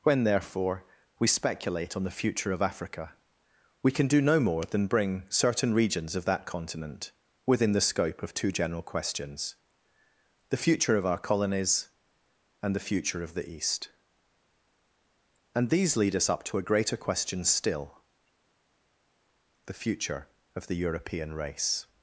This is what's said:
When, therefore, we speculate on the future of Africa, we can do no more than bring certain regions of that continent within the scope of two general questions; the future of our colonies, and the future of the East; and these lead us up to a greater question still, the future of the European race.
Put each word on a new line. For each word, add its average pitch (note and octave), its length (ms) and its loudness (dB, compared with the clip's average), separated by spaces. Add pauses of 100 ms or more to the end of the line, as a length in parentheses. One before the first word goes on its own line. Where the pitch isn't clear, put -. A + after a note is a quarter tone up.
When, C#3 200 4
therefore, F#2+ 600 0 (360)
we A#2 80 4
speculate F2+ 720 -2
on F#2+ 80 -2
the F#2 60 -2
future G2+ 420 -4
of F2+ 100 0
Africa, E2+ 520 -4 (680)
we C3+ 100 6
can C#3 160 2
do D3 120 6
no D3+ 200 6
more E2+ 240 2
than G2+ 220 0
bring F#2+ 420 0
certain B2 460 2
regions F#2 420 2
of F2 80 -2
that F#2 220 0
continent D#2+ 680 -8 (340)
within A#2 260 4
the G2+ 80 4
scope - 420 0
of E2+ 100 -8
two G2 200 -2
general E2+ 300 -2
questions; - 720 -6 (920)
the C3 80 0
future B2 400 2
of F#2 100 2
our F2 120 2
colonies, G2 680 0 (760)
and G2 120 0
the G2+ 120 -2
future F2+ 360 -2
of D#2+ 120 -10
the D#2+ 140 -6
East; - 420 -6 (1600)
and A#2+ 140 2
these E3+ 300 2
lead G2 180 4
us F2+ 140 0
up F2 140 -2
to - 140 -4
a F#2 100 -4
greater G#2+ 280 2
question - 480 -4
still, D2+ 560 -2 (1700)
the - 80 -10
future E2 540 -4 (260)
of - 140 -8
the F2+ 80 -2
European E2 580 -4
race. - 520 -4 (160)